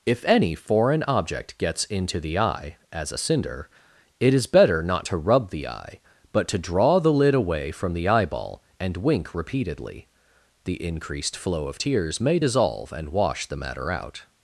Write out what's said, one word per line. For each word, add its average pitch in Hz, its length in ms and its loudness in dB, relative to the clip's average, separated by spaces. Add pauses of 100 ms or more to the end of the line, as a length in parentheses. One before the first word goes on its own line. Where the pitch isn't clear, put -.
If 120 200 0
any 131 300 4
foreign 120 480 2
object 82 560 -2
gets 82 260 -2
into 95 340 -2
the 80 200 -2
eye, 78 380 -2 (140)
as 80 200 -6
a - 60 -8
cinder, 95 520 -4 (500)
it 127 140 6
is 131 140 2
better 117 340 6
not 87 240 -2
to 92 120 -2
rub 101 320 2
the 73 180 -6
eye, 50 320 -12 (320)
but 101 180 0
to 107 80 -2
draw 95 420 4
the 160 120 4
lid 139 240 4
away 82 360 0
from 87 220 -4
the 85 140 -2
eyeball 71 560 0 (160)
and 92 160 -2
wink 98 400 0
repeatedly; 82 720 -6 (560)
the 92 180 -4
increased 80 540 -6
flow 80 320 -4
of 71 120 -10
tears 98 440 -2
may 160 180 2
dissolve 110 560 0
and 76 180 -8
wash 87 360 0
the 71 100 -8
matter 67 340 -6
out. - 340 -8 (180)